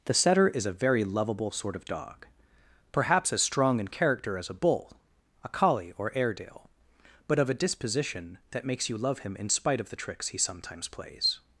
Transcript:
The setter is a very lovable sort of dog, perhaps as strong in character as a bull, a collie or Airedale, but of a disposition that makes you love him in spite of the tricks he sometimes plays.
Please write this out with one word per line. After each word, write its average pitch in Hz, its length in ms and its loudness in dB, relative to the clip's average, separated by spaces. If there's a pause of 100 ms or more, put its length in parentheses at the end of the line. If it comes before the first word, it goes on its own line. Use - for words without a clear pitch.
The 131 80 0
setter 185 340 6
is 120 180 -2
a 101 60 0
very 120 320 2
lovable 104 480 -2
sort 98 240 -6
of 92 100 -10
dog, - 400 -8 (680)
perhaps 151 400 2
as 113 100 0
strong 131 380 2
in 101 100 -4
character 127 480 0
as 90 120 -8
a 95 40 -10
bull, 147 400 2 (500)
a - 60 -10
collie 104 480 2
or 104 180 -2
Airedale, 110 540 -4 (580)
but 151 100 4
of 139 120 4
a 135 40 0
disposition 113 880 -2 (100)
that 123 160 -6
makes 127 240 -2
you 117 80 -4
love 127 220 -2
him 98 160 -6
in 104 140 -6
spite 139 300 2
of 104 100 -6
the - 60 -10
tricks - 340 -8
he - 80 -8
sometimes 87 500 -4
plays. - 540 -4 (180)